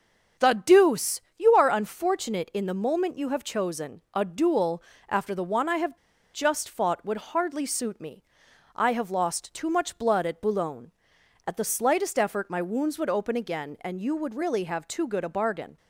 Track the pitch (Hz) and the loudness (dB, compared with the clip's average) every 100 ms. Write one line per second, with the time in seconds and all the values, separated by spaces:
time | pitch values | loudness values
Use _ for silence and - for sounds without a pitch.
0 | _ _ _ _ 254 226 - 381 359 214 | _ _ _ _ 4 4 8 10 10 4
1 | - - _ _ 427 453 277 214 214 - | -4 -6 _ _ 6 8 6 2 -2 -2
2 | 349 381 - 196 165 202 190 185 233 330 | -2 0 -2 -4 -4 -4 -4 -2 0 0
3 | 359 - 277 277 - 220 185 156 147 117 | -2 -4 -4 -4 -4 -4 -4 -4 -10 -12
4 | _ 196 196 175 339 277 170 175 - - | _ -4 -2 0 2 2 0 -2 -10 -20
5 | - 196 196 185 175 220 302 339 330 - | -6 -4 -4 -6 -2 -2 0 0 -2 -6
6 | _ _ _ - 294 302 - - 185 165 | _ _ _ -2 -2 -2 -8 -2 0 0
7 | 196 214 - 330 349 285 269 - 240 196 | -4 -8 -4 -2 -2 -4 -6 -4 -6 -8
8 | 156 190 _ _ _ _ _ - 233 240 | -16 -16 _ _ _ _ _ -2 0 0
9 | 190 185 175 - - - 320 339 349 - | -2 0 0 -2 -10 -6 -2 0 -2 -2
10 | 233 202 170 165 214 202 165 127 120 _ | 2 2 0 -2 -2 0 -4 -6 -18 _
11 | _ _ _ _ - 180 208 - 233 339 | _ _ _ _ -10 -6 -4 0 2 2
12 | 392 - 202 202 196 180 175 233 302 302 | 0 0 -2 -2 -4 -4 -2 -2 -2 -2
13 | 302 202 208 240 190 160 143 147 - 185 | -2 -2 -2 -4 -4 -6 -6 -10 -8 -6
14 | 220 311 302 220 349 226 170 170 - - | -4 -4 -4 -4 -2 -2 -2 -6 -6 -6
15 | 311 202 170 196 220 170 98 156 | -2 -2 -4 -2 -2 -4 -12 -16